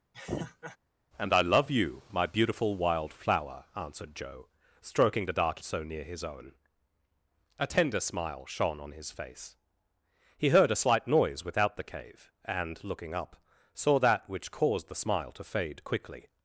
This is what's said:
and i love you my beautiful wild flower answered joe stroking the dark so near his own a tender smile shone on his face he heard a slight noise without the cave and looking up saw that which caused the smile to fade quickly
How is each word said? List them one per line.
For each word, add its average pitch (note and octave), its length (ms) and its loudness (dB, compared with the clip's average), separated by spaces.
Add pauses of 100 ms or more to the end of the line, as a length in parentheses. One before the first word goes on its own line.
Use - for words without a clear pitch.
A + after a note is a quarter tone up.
(1160)
and G2+ 160 0
i F2+ 80 8
love A2+ 280 4
you E2+ 400 0
my F2+ 160 2
beautiful G#2+ 500 0
wild E2+ 360 0
flower D2 540 -2 (100)
answered D#2 380 -10
joe C2+ 340 -12 (320)
stroking A2 460 2
the F2+ 60 -4
dark E2 300 0
so E2 200 -6
near D#2 200 -8
his E2 200 -10
own C#2 300 -10 (1040)
a C#3 80 0
tender B2+ 340 2
smile D#2 440 -4
shone D#2 360 -2
on D2 100 -10
his D2+ 200 -12
face - 440 -14 (840)
he D3 120 2
heard D#3 220 8
a G#2+ 120 2
slight A#2 240 4
noise G#2+ 380 4
without G#2 320 0
the F2 60 -8
cave - 480 -14 (140)
and F2 380 -4
looking F2 300 -6
up F2 240 -6 (360)
saw C#3+ 260 4
that A#2 300 4
which F#2+ 220 -6
caused A2 380 0
the - 60 -12
smile E2 380 -2
to - 100 -16
fade E2+ 420 -6
quickly - 420 -6 (180)